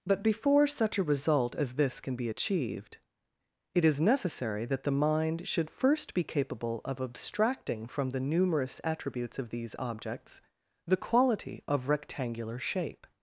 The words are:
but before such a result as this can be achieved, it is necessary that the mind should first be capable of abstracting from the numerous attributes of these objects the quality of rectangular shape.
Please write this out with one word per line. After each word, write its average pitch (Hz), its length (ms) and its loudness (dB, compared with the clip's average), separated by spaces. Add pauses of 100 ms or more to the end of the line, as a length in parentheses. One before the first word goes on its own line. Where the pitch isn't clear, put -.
but 196 180 0
before 285 440 4
such 233 300 -2
a 196 60 2
result 143 520 2
as 127 180 -2
this 131 260 0
can 131 160 -4
be 117 140 -2
achieved, 110 680 -2 (800)
it 160 100 4
is 147 160 4
necessary 135 640 2
that 135 180 -2
the 143 80 2
mind 156 560 2
should 160 220 -2
first - 440 0
be 175 100 2
capable 117 600 -2
of 135 160 -6
abstracting 127 880 -2
from 131 220 -2
the 131 100 -4
numerous 156 640 0
attributes 135 540 -4
of 123 120 -6
these 117 280 -6
objects 113 640 -8 (460)
the 180 100 4
quality 233 720 0
of 131 200 0
rectangular 120 720 -2
shape. - 480 -6 (180)